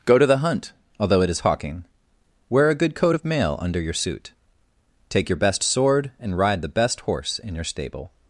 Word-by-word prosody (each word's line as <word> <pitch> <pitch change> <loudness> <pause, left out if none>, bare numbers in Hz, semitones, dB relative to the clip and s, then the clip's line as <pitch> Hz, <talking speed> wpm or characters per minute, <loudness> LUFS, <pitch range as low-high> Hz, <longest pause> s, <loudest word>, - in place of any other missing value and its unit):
"Go 120 +1 +8
to 145 - +7
the 135 -1 +4
hunt, 170 +4 -3 0.3
although 95 -2 +3
it 90 - +2
is 85 -2 -2
hawking; 80 +4 -2 0.6
wear 145 +5 +5
a - - 0
good 160 +1 0
coat 170 -2 +3
of 165 -1 -1
mail 145 - -1
under 90 0 -3
your 80 0 -5
suit; 80 - -4 0.7
take - - -1
your - - 0
best 100 -1 +1
sword 135 +1 +2
and 100 -7 -6
ride 100 0 +2
the 80 - -7
best 115 +1 0
horse - - -3
in 110 -7 -11
your 85 +1 -7
stable. 75 - -8
115 Hz, 210 wpm, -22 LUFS, 90-140 Hz, 0.7 s, Go